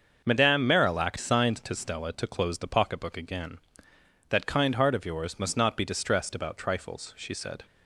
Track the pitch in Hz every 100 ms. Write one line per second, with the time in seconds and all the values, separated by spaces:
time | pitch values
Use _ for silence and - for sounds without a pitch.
0 | _ _ - 117 143 143 123 175 113 85
1 | 85 - - 120 120 110 - 92 - 80
2 | 82 - - - 87 85 90 113 104 87
3 | - - 87 92 82 - _ - _ _
4 | _ _ _ 104 - 143 139 120 139 117
5 | 90 80 80 - 95 - 113 - 95 95
6 | - 98 - - 80 - - 92 - 82
7 | - - - - - - - _